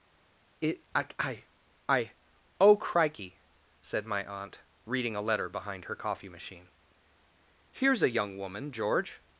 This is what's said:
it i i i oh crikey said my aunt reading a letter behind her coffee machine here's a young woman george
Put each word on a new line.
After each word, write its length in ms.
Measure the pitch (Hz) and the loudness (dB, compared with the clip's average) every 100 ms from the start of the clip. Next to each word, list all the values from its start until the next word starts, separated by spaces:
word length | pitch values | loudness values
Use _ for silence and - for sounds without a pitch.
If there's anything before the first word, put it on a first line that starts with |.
| _ _ _ _ _ _ | _ _ _ _ _ _
it 240 | 156 - _ | -2 -2 _
i 120 | - 143 - | -4 -4 -6
i 260 | 139 110 - _ _ _ - | -6 -6 -14 _ _ _ 0
i 240 | 135 113 - _ _ _ _ | 2 0 -10 _ _ _ _
oh 160 | 202 208 | 8 8
crikey 640 | - 170 156 - 92 - _ _ _ _ | 6 2 2 0 -14 -16 _ _ _ _
said 240 | - 113 107 | -4 -4 -2
my 180 | 101 98 | -4 -4
aunt 340 | 101 98 - - _ | -8 -10 -14 -20 _
reading 300 | - 127 117 | -6 -2 -2
a 80 | 104 | -2
letter 260 | 107 107 90 | 0 0 -2
behind 360 | 92 98 95 | -6 -8 -10
her 120 | - 107 | -10 -6
coffee 320 | 107 98 95 | -6 -6 -10
machine 400 | 87 - 87 92 _ _ _ _ _ _ _ _ _ _ | -14 -14 -16 -20 _ _ _ _ _ _ _ _ _ _
here's 320 | - 269 240 | -2 0 4
a 80 | 147 | 2
young 280 | 113 104 98 | 2 -2 -4
woman 340 | 95 98 143 | -8 -8 -8
george 480 | 117 107 143 190 - _ | -4 0 0 -2 -14 _